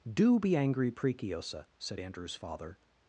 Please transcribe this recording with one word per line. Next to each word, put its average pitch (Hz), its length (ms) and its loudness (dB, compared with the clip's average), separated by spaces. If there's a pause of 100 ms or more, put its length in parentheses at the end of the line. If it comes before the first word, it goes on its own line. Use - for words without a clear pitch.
(100)
"Do 233 280 6
be 190 160 4
angry, 131 360 2
Preciosa," 104 760 -4 (120)
said - 220 -8
Andrew's 92 360 -10
father. 82 440 -10 (300)